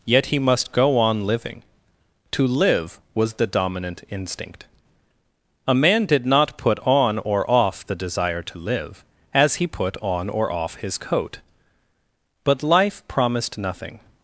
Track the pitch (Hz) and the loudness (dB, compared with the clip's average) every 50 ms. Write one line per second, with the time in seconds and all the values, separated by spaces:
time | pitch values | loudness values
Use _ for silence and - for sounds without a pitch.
0 | _ 113 117 131 135 - 151 143 135 131 127 120 - - - 123 131 147 139 120 | _ 4 4 4 4 2 -2 0 2 2 2 2 0 -2 2 2 2 4 4 4
1 | 113 110 110 107 101 98 113 117 - - - - _ _ _ _ _ _ _ _ | 2 2 2 0 0 0 -2 -2 -4 -10 -16 -16 _ _ _ _ _ _ _ _
2 | _ _ _ _ _ _ - - 135 127 127 139 185 196 127 90 82 - - - | _ _ _ _ _ _ -2 0 0 0 2 2 2 2 2 2 -2 -4 -12 -20
3 | _ _ _ 110 110 113 110 - 120 98 - 101 92 92 92 90 92 90 90 - | _ _ _ 0 0 0 0 -2 -2 0 2 0 0 0 -4 -4 -6 -8 -8 -10
4 | - _ 104 98 95 87 - - 85 82 - - - _ _ _ _ _ _ _ | -12 _ -8 -8 -8 -8 -8 -10 -12 -14 -14 -20 -20 _ _ _ _ _ _ _
5 | _ _ _ _ _ _ _ _ _ _ _ _ _ - 127 131 143 170 208 233 | _ _ _ _ _ _ _ _ _ _ _ _ _ 0 0 2 4 2 2 2
6 | 220 160 151 135 120 127 135 143 151 - - - - 123 107 - - 131 135 143 | 2 2 0 0 2 2 4 4 4 2 -2 -2 0 0 0 2 2 2 2 4
7 | 131 110 107 107 - 107 104 101 92 - 123 123 110 98 - - - - 98 87 | 4 2 0 -2 -2 -2 -2 0 2 2 2 2 2 2 -2 -6 -8 -8 -6 -6
8 | 95 90 - 95 87 87 85 85 85 - - 87 82 98 123 104 76 80 95 - | -6 -6 -2 -2 -2 -2 -2 -4 -8 -10 -14 -10 -6 -6 -4 -4 -6 -10 -14 -20
9 | _ _ _ _ _ _ - 139 147 147 - - 170 165 - - 98 92 - - | _ _ _ _ _ _ 4 4 4 4 2 -2 -4 -6 -2 -4 -4 -4 -4 -6
10 | - 101 90 87 90 104 - 107 110 - - 85 82 - - - - 98 - - | -6 -4 -4 -4 -4 -4 -2 -2 -2 -2 -2 -4 -4 -4 -6 -8 -8 -8 -8 -8
11 | - - 175 135 80 - - - _ _ _ _ _ _ _ _ _ _ _ _ | -4 -2 -2 -2 -2 -4 -12 -18 _ _ _ _ _ _ _ _ _ _ _ _
12 | _ _ _ _ _ _ _ _ _ 139 139 135 - 151 165 180 196 208 - - | _ _ _ _ _ _ _ _ _ 0 0 2 2 4 4 4 4 2 -4 -10
13 | _ - - 139 123 120 120 120 110 - - 104 98 95 90 - 92 98 120 - | _ -4 0 0 2 2 0 -2 -4 -4 -6 -6 -6 -6 -6 -6 -12 -14 -14 -16
14 | _ - _ _ | _ -20 _ _